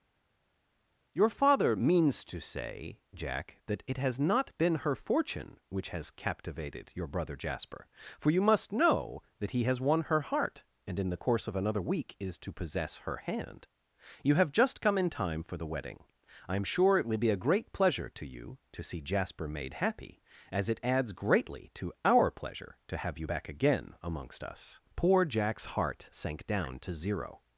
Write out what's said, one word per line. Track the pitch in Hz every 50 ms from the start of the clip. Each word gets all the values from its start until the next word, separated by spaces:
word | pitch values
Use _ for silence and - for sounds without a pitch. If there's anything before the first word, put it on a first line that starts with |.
| _ _ _ _ _ _ _ _ _ _ _ _ _ _ _ _ _ _ _ _ _ _
"Your | _ 156 202 226
father | - - 277 277 285 233 175 127 110
means | 95 110 147 180 175 165 147 127 - -
to | - - 85
say, | - - - 73 60 57 50 50 71 90 - _ _ _
Jack, | - 87 80 69 64 69 78 - - _ _
that | - 104 98 -
it | - 127
has | 127 135 131 120 127
not | 139 170 202 254 269 - _
been | - 160 175 165
her | 139 - 151 135
fortune | - - - 233 311 311 - - 78 65 50 - _ _
which | _ - 98 - -
has | - 85 73 -
captivated | _ - - 101 87 - - 92 73 82 76 73 - 62 50 - _
your | 87 87 67
brother | 71 90 80 - 71
Jasper, | 67 - 78 67 - - _ - - - _ _ - - - -
for | - - 151
you | 165 185
must | 202 214 220 - - -
know | 190 233 330 339 - 85 62 55 62 - _ _ _ _
that | 104 98
he | - 123 113
has | 123 127 123
won | 131 139 156 160
her | 156 - 165 156
heart, | 143 - 269 302 254 - _ - _ _ _ _ _
and | - 92 90
in | 95 92
the | 90
course | - - 127 120 110 - -
of | 92
another | 98 95 104 107 104
week | 87 117 196 180 - - - _
is | 98 92 85 -
to | - -
possess | 85 - 90 78 - 90 78 - - -
her | - - 69
hand. | - - - 202 240 - - - - - _ _ _ _ _ _ _ - - - -
You | - 135 143
have | 160 185 151
just | - 208 254 262 - -
come | - 214 202
in | 196 185 170
time | - - 101 85 80 80
for | 82 - 90
the | 80 82
wedding. | 78 78 71 65 62 50 - - _ _ _ _ _ - - -
I | - 92
am | 98
sure | 98 - - - 180 196 196
it | 185 -
will | 117 110
be | 107 113 113
a | 104
great | 92 98 135 175 226 220 _
pleasure | - - 190 185 - - 71 60
to | _ - 78
you | 67 123 - 57 - - _ _ _
to | - -
see | 85 - - 82
Jasper | 71 73 95 98 92 - - - 82 76
made | 76 76 67 65 -
happy, | - - 220 220 - - - - _ _ _ - - - -
as | - 98 98 113
it | 113 -
adds | - 123 127 131 131 110
greatly | 92 - 101 107 156 240 - - 71 - - - _
to | - - 85 - _ -
our | 185 233 247 170 85
pleasure | - - - - - - - - - _ _
to | - -
have | 80 - 90 76 76
you | 78
back | 73 - 73 - -
again | 73 73 131 147 135 85 53 50 - _
amongst | - 85 82 73 65 - - - -
us." | - - - - - - - _ _ _
Poor | - - 180 190 185 180
Jack's | 151 110 110 104 107 110 - -
heart | - - - 90 73 - _ - -
sank | - - - 87 76 - -
down | - 107 101 85 64 65 65
to | - -
zero. | 87 76 78 98 104 82 65 - - - _ _ _